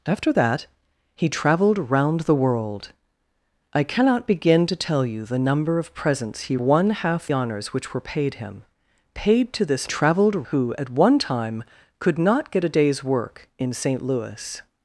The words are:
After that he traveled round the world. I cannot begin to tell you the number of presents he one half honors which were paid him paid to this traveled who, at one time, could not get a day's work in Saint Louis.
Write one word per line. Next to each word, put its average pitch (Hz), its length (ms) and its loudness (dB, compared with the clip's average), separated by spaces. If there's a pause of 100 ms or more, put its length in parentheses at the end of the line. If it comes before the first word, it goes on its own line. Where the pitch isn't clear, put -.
After 220 280 0
that 127 340 0 (480)
he 160 140 0
traveled 170 600 2
round 147 320 2
the 156 140 2
world. 113 580 -2 (800)
I 147 100 2
cannot 247 420 0
begin 170 420 4
to 185 80 -4
tell 143 300 -2
you 110 200 -6
the 123 120 -2
number 147 400 0
of 165 160 -6
presents 127 500 -4
he 131 160 -2
one 156 300 4
half 170 420 -4
honors 117 420 -4
which - 180 -6
were 127 100 -6
paid 143 340 -4
him 101 280 -12 (500)
paid 240 400 2
to 214 100 -2
this 139 260 -2
traveled 180 640 2
who, 123 280 0
at 131 120 -6
one 180 280 4
time, 113 460 -4 (360)
could 160 200 0
not 214 320 0
get 180 140 -2
a - 40 -2
day's 147 320 2
work 131 460 -4 (100)
in 127 160 -2
Saint 131 280 -2
Louis. 113 600 -6 (240)